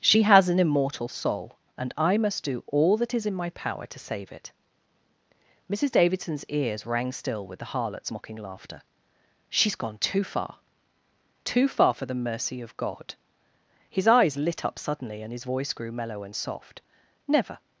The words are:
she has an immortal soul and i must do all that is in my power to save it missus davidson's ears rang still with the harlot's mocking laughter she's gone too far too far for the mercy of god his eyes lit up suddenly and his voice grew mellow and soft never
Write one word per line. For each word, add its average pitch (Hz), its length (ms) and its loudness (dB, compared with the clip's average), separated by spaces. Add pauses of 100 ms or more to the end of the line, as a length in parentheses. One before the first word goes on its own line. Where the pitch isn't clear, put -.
she 220 200 4
has 196 260 8
an 175 100 4
immortal 143 480 2
soul 101 500 -4 (200)
and 127 180 -6
i 175 220 2
must 214 260 0
do 131 240 -2
all 160 300 4
that 233 160 -2
is 220 140 -2
in 196 80 -2
my 175 160 -4
power - 340 -6
to - 140 -16
save 101 320 -6
it - 200 -16 (1200)
missus 226 220 0
davidson's 175 580 2
ears 120 380 -2
rang 120 240 -2
still 110 340 -4
with 95 140 -12
the 120 100 -10
harlot's 113 420 -4
mocking 110 280 -8
laughter 95 480 -12 (640)
she's - 260 0
gone 110 240 -8
too - 240 0
far - 360 -4 (840)
too 254 240 2
far 143 260 4
for - 120 -6
the 127 180 -4
mercy 120 380 -4
of 117 160 -14
god - 380 -6 (760)
his 190 160 0
eyes 220 300 6
lit 156 280 -2
up - 140 -4
suddenly 110 420 -6
and 110 120 -8
his 120 120 -8
voice 131 300 -4
grew 113 200 -6
mellow 113 320 -6
and 101 120 -12
soft - 460 -8 (440)
never 277 320 0 (220)